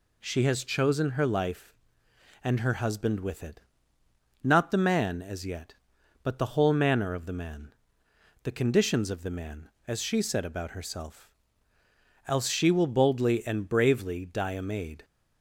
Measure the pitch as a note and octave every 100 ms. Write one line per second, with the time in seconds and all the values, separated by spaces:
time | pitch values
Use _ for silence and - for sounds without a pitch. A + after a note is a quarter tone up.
0 | _ _ - C3+ C3 C3 - - C3+ C#3+
1 | D3+ B2+ C#3+ G2+ F#2 F2+ - _ _ _
2 | _ _ - - B2 B2 B2 A#2+ A#2 G#2+
3 | A2+ G#2 F#2+ F2 D#2+ - _ _ _ _
4 | _ _ _ _ B2+ D#3+ E3+ F#3+ F#3 F3+
5 | G2+ F2 F#2+ F#2+ F#2+ E2+ D#2+ - _ _
6 | _ _ C3+ B2+ B2+ - D3+ D3 C#3 B2+
7 | F#2+ F2+ E2 F2+ E2+ D2+ D2 _ _ _
8 | _ _ _ _ - - A#2+ D#3 G#3 B2+
9 | F#2+ F2+ F#2 F2 D#2+ D2+ D#2+ _ - A#2
10 | - A3 G3+ A#2 F2 E2+ E2 F#2+ F2+ F2+
11 | D#2 - - _ _ _ _ _ _ _
12 | _ _ - C3+ B2+ - E3 F3 E3 B2
13 | C3+ C3 A#2+ A#2 A2+ G#2+ F#2+ A2+ B2 B2
14 | F#2+ F2 F2+ G#2+ F#2+ F#2+ F#2+ G#2 E2 D2+
15 | - _ _ _